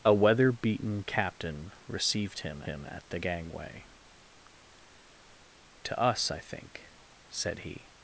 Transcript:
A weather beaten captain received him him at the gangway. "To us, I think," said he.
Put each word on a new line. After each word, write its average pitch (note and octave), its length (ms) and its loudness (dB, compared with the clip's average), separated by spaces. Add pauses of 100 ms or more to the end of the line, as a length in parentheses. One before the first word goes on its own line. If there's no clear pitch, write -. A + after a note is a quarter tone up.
A G#2+ 120 8
weather A2+ 360 6
beaten G#2+ 540 0
captain E2+ 680 -4 (140)
received - 520 -2
him D2 240 -8
him D2 280 -8
at - 200 -12
the F2+ 100 -4
gangway. E2 720 -6 (2000)
"To - 140 -4
us, A#2+ 300 2
I E2 80 -4
think," - 440 -14 (500)
said E2+ 300 -4
he. - 260 -12 (160)